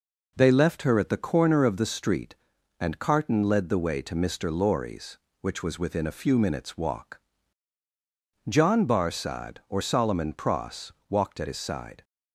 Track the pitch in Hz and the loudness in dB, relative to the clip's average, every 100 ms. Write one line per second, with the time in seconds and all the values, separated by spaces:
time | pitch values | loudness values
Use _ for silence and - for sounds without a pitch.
0 | _ _ _ - 131 131 160 - 143 113 | _ _ _ 4 6 6 4 2 0 2
1 | 92 104 - 170 165 151 127 95 110 - | 2 -4 0 2 4 4 2 2 -4 -2
2 | - 78 60 - _ _ _ _ 85 78 | -2 -2 -4 -18 _ _ _ _ -4 -4
3 | - 151 - 110 101 104 87 95 82 71 | 0 0 2 0 2 2 2 -2 0 -4
4 | - 82 90 - 90 80 104 80 60 53 | -4 -2 -2 -2 -4 0 0 0 -4 -12
5 | - - _ _ 98 - 85 76 87 87 | -16 -20 _ _ -6 -4 -6 -4 -4 -2
6 | 78 - 143 127 101 69 - - 80 57 | -4 -2 0 2 2 0 -8 -6 -6 -6
7 | - - _ _ _ _ _ _ _ _ | -12 -20 _ _ _ _ _ _ _ _
8 | _ _ _ _ - 113 165 226 151 110 | _ _ _ _ 0 2 4 4 4 2
9 | 85 - - 62 58 - _ 98 - 131 | 0 -2 -8 -8 -10 -16 _ -4 0 0
10 | 113 92 78 - - 76 58 - - _ | 2 0 -2 -4 -2 -2 -4 -14 -18 _
11 | _ 101 98 - 73 67 - 71 58 - | _ -2 -2 -4 -8 -8 -8 -8 -10 -18
12 | _ _ _ | _ _ _